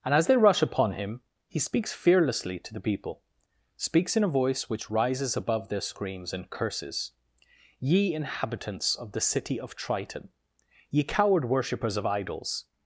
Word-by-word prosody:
And - - 0
as 155 +3 +5
they 260 - +7
rush 210 -8 +7
upon 110 -9 +2
him, 100 +5 -6 0.3
he 160 - -4
speaks 215 - -1
fearlessly 135 - +3
to 110 - -13
the 110 - -8
people, 105 -2 -4 0.6
speaks 170 +5 +2
in 220 - +4
a 170 -9 +1
voice 130 0 +1
which 110 -2 -5
rises 125 +3 0
above 110 -4 -2
their 100 -1 -3
screams 95 -3 -6
and 95 0 -7
curses - - -4 0.7
"Ye 175 +6 +3
inhabitants 150 -3 -2
of - - -12
the - - -4
City - - +1
of - - -11
Triton! - - -5 0.6
Ye 150 +1 +2
coward 195 -1 +3
worshippers 120 -4 -1
of 105 - -1
idols! 100 -1 -3
130 Hz, 165 wpm, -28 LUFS, 105-165 Hz, 0.7 s, they